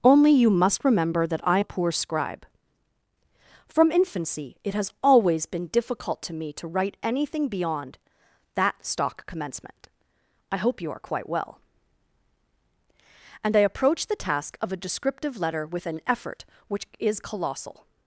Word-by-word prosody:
Only 290 +4 +9
you 250 -6 +7
must 190 +5 +3
remember 165 -9 +3
that 160 +1 -4
I 180 +2 +5
a 200 - +2
poor 175 -4 -2
scribe. 155 0 -2 1.2
From 320 +1 +5
infancy 175 - -1
it 200 -1 -4
has 205 -2 -2
always 195 - +6
been 175 0 -6
difficult 235 +6 -2
to 170 - -6
me 160 -2 -6
to 165 - -9
write 190 +3 -2
anything 290 +5 -1
beyond 160 - -4 0.6
that - - 0
stock - - -2
commencement: - - -10 0.6
"I 195 - 0
hope 240 +6 0
you - - -4
are - - -9
quite - - -5
well;" - - -5 1.8
and 215 0 +1
I - - +9
approach 265 +9 +2
the 425 - -3
task 145 0 -3
of 190 - -3
a 190 0 -9
descriptive 270 - -3
letter 160 -2 -2
with 175 +2 -7
an 160 -1 -5
effort 250 -1 -2 0.2
which 200 -1 -5
is 215 -1 0
colossal. 180 - -7
195 Hz, 155 wpm, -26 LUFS, 165-250 Hz, 1.8 s, Only